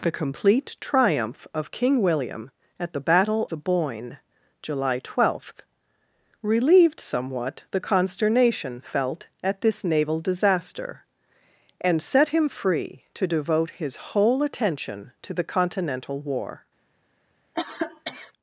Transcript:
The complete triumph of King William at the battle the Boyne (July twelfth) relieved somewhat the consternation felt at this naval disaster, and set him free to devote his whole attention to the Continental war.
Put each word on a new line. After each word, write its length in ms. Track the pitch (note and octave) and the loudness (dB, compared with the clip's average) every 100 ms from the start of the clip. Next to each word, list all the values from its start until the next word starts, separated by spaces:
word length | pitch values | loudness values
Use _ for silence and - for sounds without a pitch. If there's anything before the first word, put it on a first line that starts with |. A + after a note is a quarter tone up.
The 100 | E3+ | -4
complete 640 | - C#3 C#3 G3+ A#3 - - | -4 -6 2 4 4 0 -14
triumph 640 | - C4 A#3 C#3+ A2 - - | -2 2 2 2 -2 -8 -8
of 160 | D#3 D3+ | -6 -6
King 320 | - B3+ C4+ | -2 2 2
William 480 | F#3 D#3 A#2+ A2 B2 _ _ _ | 2 2 -2 -6 -12 _ _ _
at 120 | F3 | -6
the 120 | C#3 | -4
battle 420 | C#3+ F3 G#3+ A3 - | 4 4 4 -2 -4
the 80 | D#3 | -4
Boyne 600 | F3+ F3+ D3+ A2 A#2+ C#3+ _ _ _ _ | 0 0 0 -4 -8 -12 _ _ _ _
(July 340 | - C#3 C3+ B2+ | -6 -2 0 -2
twelfth) 640 | - - G3 F#2+ - - _ _ _ _ _ _ _ _ | -4 0 2 0 -10 -20 _ _ _ _ _ _ _ _
relieved 600 | G#3 A3+ C4 F#4 E4 - | 0 0 6 6 6 2
somewhat 640 | - B2+ C3 B2+ B2 - _ | -4 -4 -4 -4 -6 -8 _
the 100 | F#3+ | -4
consternation 1000 | - F#3+ F#3 - G#3+ A#3 B3 - C3+ B2 | 2 2 2 0 2 4 2 2 -8 -10
felt 480 | - C#3+ C3 D#3 - _ | -4 -2 -2 -4 -12 _
at 180 | F#3+ F#3+ | -4 0
this 220 | A3 - | 0 0
naval 380 | F3+ D#3 D3+ D#3+ | 0 2 2 0
disaster, 840 | F3 F3+ G3+ F3+ - - - - _ _ _ _ _ _ _ _ | -2 2 2 2 -2 -10 -10 -12 _ _ _ _ _ _ _ _
and 200 | F3+ E3 | 0 0
set 280 | - C4+ D4+ | 2 2 4
him 180 | E4 D4+ | 2 0
free 560 | - F#3+ D#3+ A2+ - _ | 0 0 0 -4 -10 _
to 120 | - E3+ | -6 0
devote 440 | D#3+ D3 D#3+ E3 | 0 2 0 0
his 260 | - D3 - | -4 -8 -8
whole 440 | - G#3+ G#3+ C4 | -4 2 4 2
attention 680 | D4 - G#3 C#3+ - G2+ A2+ _ | -2 0 -2 -2 -8 -10 -14 _
to 120 | - | -6
the 100 | E3+ | -4
Continental 800 | E3+ F#3+ F3+ G3 E3 B2+ - C#3+ | -2 0 0 0 -4 -4 -6 -8
war. 440 | C#3+ C3 G2+ - _ _ _ _ _ _ _ _ _ - - - E4+ - - - - _ | -4 -4 -4 -10 _ _ _ _ _ _ _ _ _ -8 -8 -8 -8 -8 -16 -16 -20 _